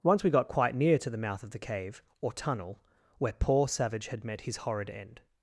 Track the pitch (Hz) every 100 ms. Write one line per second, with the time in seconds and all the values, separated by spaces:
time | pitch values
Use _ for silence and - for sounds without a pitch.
0 | 175 202 190 143 - - 123 127 156 151
1 | 135 113 110 98 104 107 - 104 92 -
2 | _ _ 123 - 151 117 90 104 _ _
3 | _ _ 123 - - 135 139 - 120 110
4 | - 120 113 107 - - - 107 98 107
5 | 98 120 _ _